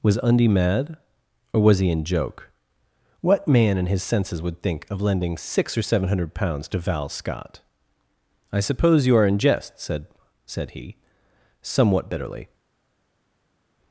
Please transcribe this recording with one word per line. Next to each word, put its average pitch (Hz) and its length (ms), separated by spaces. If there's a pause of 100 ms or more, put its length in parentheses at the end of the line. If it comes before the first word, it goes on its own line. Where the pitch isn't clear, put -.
Was 104 200
Undy 120 240
mad, 104 500 (560)
or 113 80
was 104 160
he 92 140
in 80 140
joke? 80 440 (720)
What 180 300
man 110 280
in 90 100
his 92 140
senses 92 400
would 85 200
think 85 280
of 98 120
lending 90 340
six - 420
or 110 40
seven 95 260
hundred 90 260
pounds 78 360
to 92 100
Val 80 300
Scott! - 500 (960)
'I 101 80
suppose 151 440
you 123 120
are 104 100
in 101 100
jest,' - 400
said 76 280 (400)
said - 240
he, - 300 (640)
somewhat 104 480
bitterly. 57 380 (1400)